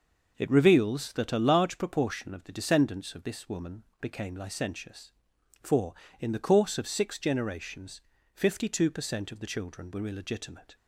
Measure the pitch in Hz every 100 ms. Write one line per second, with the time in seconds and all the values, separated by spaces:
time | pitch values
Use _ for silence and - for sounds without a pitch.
0 | _ _ _ _ 113 135 165 160 107 139
1 | - - 113 117 120 165 180 - 180 -
2 | 117 - - 95 - 90 - 160 123 95
3 | - 107 117 - - 95 87 101 _ _
4 | 117 - 98 92 98 - 107 92 - -
5 | - _ _ _ _ _ - 143 87 -
6 | - _ 117 110 - 196 208 - - -
7 | 202 - 160 131 113 85 - - 95 -
8 | _ _ _ - 196 - 226 - 160 151
9 | - 110 101 110 107 - 90 - 90 98
10 | 104 98 95 110 - 87 - -